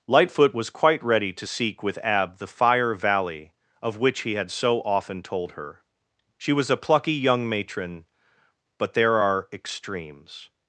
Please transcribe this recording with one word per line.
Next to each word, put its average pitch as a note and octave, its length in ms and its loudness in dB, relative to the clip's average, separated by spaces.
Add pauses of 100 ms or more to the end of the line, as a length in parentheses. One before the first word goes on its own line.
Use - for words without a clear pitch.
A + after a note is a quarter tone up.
Lightfoot D3 460 4
was A#2 160 -4
quite D#3 340 2
ready G#2+ 300 2
to G2 140 -12
seek G#2+ 380 -4
with G2+ 200 -2
Ab F#2+ 340 0
the G2 100 -10
Fire A#2+ 460 2
Valley F#2 580 -2 (300)
of A2 160 -6
which B2+ 240 0
he G#2+ 140 -4
had F#2 160 -4
so A#2+ 300 0
often G2 400 -2
told F2+ 300 -6
her. D2+ 300 -14 (560)
She - 140 -4
was C#3+ 180 0
a C3 60 4
plucky D#3 360 2
young B2+ 360 2
matron, F#2+ 580 -6 (720)
but G#2 160 -4
there A2+ 220 4
are G2 360 2
extremes. E2 1000 -12 (180)